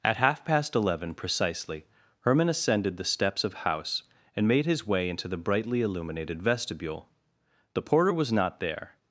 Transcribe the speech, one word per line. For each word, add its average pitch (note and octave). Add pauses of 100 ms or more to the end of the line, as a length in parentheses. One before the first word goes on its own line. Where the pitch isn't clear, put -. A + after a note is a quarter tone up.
At A2
half C3+
past D3+
eleven F2
precisely, E2+ (360)
Hermann D#3
ascended G#2
the F2+
steps -
of G2+
house, - (320)
and G#2+
made C3+
his D#3+
way F#2
into F2
the F2+
brightly A2
illuminated E2
vestibule. F2 (640)
The A2+
porter F3
was D#3
not G2
there. - (160)